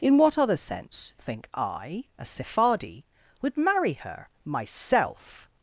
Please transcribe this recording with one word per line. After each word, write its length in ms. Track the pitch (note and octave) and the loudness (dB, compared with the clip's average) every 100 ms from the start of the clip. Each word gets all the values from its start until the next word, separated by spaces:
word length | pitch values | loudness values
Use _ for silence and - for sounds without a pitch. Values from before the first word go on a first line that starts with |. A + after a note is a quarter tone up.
"In 160 | B3+ C#4 | 6 6
what 200 | D#4 D4+ | 6 4
other 200 | C4 E3+ | 2 2
sense? 560 | - F2+ - - - - | -2 -6 -6 -4 -4 -6
Think 280 | - A2 - | -10 -10 -10
I, 500 | - G#2 E2+ A2 F#3+ - _ | -6 -6 -6 -8 -10 -12 _
a 60 | |
Sephardi, 800 | - - B2+ - A#3+ A3+ - G2 _ _ _ _ | -2 -2 -2 2 2 2 -4 -14 _ _ _ _
would 160 | C4+ D4 | -4 0
marry 360 | E4+ G4 C#4+ | 0 2 0
her 360 | C#3+ - E3 - _ | -4 -10 -14 -18 _
myself 1040 | - C#3+ G#2+ - - A#3+ A#2 - - - - _ | -8 -6 -2 0 4 2 2 -8 -20 -20 -20 _